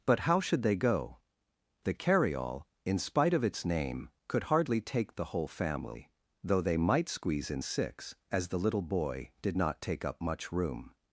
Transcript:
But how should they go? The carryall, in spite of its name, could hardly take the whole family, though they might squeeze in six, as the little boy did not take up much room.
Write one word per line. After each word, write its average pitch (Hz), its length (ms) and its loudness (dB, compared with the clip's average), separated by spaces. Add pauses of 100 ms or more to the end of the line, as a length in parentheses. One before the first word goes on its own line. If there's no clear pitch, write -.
But 120 160 4
how 170 180 4
should 156 240 0
they 104 120 4
go? 92 420 0 (680)
The 95 100 0
carryall, 71 720 0 (200)
in 95 140 2
spite 156 340 2
of 143 100 2
its - 220 -2
name, 69 440 -2 (180)
could - 180 0
hardly 143 360 2
take - 340 -4
the 85 100 -4
whole 82 220 -2
family, 64 640 -6 (320)
though 92 180 4
they 85 160 2
might 107 320 2
squeeze 76 420 -2
in 67 120 -2
six, - 540 -6 (160)
as 90 180 -2
the 92 100 -2
little 101 240 2
boy 73 480 -2 (100)
did 92 180 0
not 82 260 2
take 85 240 -4
up - 160 -4
much 80 300 -4
room. 73 420 -2 (200)